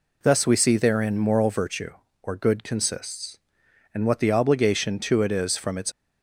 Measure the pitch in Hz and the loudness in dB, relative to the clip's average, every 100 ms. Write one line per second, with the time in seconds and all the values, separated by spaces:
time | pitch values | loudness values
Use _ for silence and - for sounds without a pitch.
0 | _ _ - 139 - 117 123 113 120 110 | _ _ 0 2 2 2 4 2 2 2
1 | 107 104 107 110 110 104 87 - 85 - | -2 0 2 2 2 0 -6 -6 -12 -16
2 | _ _ - 92 113 107 - 110 - - | _ _ -10 -2 0 0 -4 -4 -4 -6
3 | - - - - _ _ _ _ _ 104 | -12 -14 -16 -18 _ _ _ _ _ -2
4 | 110 117 110 107 127 139 110 101 - 98 | 0 2 2 2 2 4 2 2 -4 -6
5 | - 120 104 101 90 - 98 92 95 - | 0 0 2 -2 -2 -4 -6 -6 -8 -12
6 | _ _ | _ _